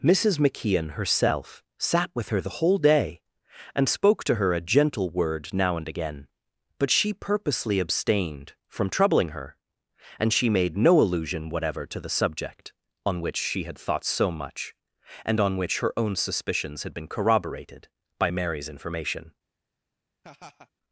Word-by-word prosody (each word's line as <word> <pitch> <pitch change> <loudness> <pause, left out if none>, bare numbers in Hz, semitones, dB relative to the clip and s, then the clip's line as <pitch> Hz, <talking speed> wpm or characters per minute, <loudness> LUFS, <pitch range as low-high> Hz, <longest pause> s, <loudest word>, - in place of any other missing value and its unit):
Missus 180 +3 +4
McKeon 100 - +1
herself - - 0 0.2
sat 175 +2 +1
with 115 -5 -4
her 100 -4 0
the 95 - -7
whole 185 +4 +3
day, 145 - +4 0.5
and 135 -1 +3
spoke 205 +7 +4
to - - +2
her 95 -4 +1
a 85 -1 -2
gentle 125 - +3
word 80 -3 -2
now 90 -2 +1
and 80 -2 -7
again; 75 -4 -7 0.5
but 140 - +1
she 210 - +4
purposely 145 - -1
abstained 85 -4 -1
from 95 - -3
troubling 195 - +3
her, 75 -4 -11 0.6
and 110 +1 +2
she 120 - +4
made 90 -4 +1
no 165 - +7
allusion 80 - 0
whatever 80 -2 -3
to - - -8
the - - -2
subject 75 - -3 0.3
on 90 -4 -1
which 85 - -3
she - - -1
had - - -10
thought - - -3
so - - +1
much, 75 -5 -8 0.5
and 110 0 0
on 100 -2 +2
which 95 -2 -1
her - - 0
own 110 -3 -1
suspicions 75 -4 -2
had - - -8
been 80 -2 -8
corroborated 110 +4 -1 0.3
by - - +2
Mary's 80 -4 -3
information. 80 +2 -6
95 Hz, 155 wpm, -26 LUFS, 80-125 Hz, 0.6 s, no